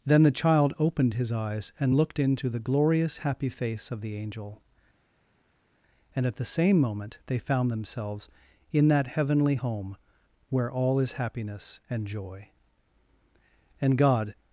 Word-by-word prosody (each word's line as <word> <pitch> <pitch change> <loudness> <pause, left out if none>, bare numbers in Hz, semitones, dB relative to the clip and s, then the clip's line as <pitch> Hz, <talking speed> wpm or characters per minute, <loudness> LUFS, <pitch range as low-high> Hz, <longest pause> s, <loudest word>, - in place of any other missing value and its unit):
Then 150 +2 +7
the 150 - +8
child 150 -1 +4
opened 150 -6 +2
his 120 0 -2
eyes 110 -2 -4
and 130 -2 +3
looked 150 +1 +2
into 135 -1 +1
the 120 0 -4
glorious 150 +6 +2
happy 140 -3 -3
face 115 -1 -5
of 110 -3 -6
the 110 -2 -7
angel, 105 0 -10 1.5
and 130 -1 0
at 120 -5 -2
the 125 - -5
same 175 +5 +4
moment 105 -4 -2
they 125 - -1
found 125 -1 0
themselves 105 -1 -6 0.4
in 150 0 +5
that 145 -3 +4
heavenly 145 -1 +2
home 110 -7 -5 0.5
where 125 -2 -1
all 130 +1 +1
is 130 -2 0
happiness 110 -5 -6
and 110 -4 -4
joy. 100 -1 -10 1.3
And 135 -1 +3
God 125 -7 +3
125 Hz, 150 wpm, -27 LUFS, 110-145 Hz, 1.5 s, the